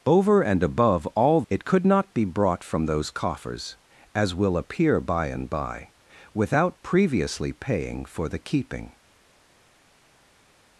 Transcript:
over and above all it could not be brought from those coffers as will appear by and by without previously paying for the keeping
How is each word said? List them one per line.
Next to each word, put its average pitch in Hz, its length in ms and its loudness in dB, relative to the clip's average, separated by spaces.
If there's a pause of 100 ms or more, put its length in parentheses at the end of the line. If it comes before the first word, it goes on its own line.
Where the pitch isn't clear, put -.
over 196 340 4
and 98 220 2
above 87 440 2
all 147 420 2
it 95 160 -4
could 185 200 2
not 196 280 2
be 117 100 0
brought 92 400 0
from 80 220 -2
those 76 240 -2
coffers - 640 -8 (380)
as 104 200 0
will 90 220 0
appear 107 460 0
by 85 240 -2
and 65 240 -6
by 62 400 -6 (440)
without 143 480 0
previously 101 680 0
paying 67 540 -6
for 80 240 -6
the 82 100 -6
keeping 65 560 -6 (1800)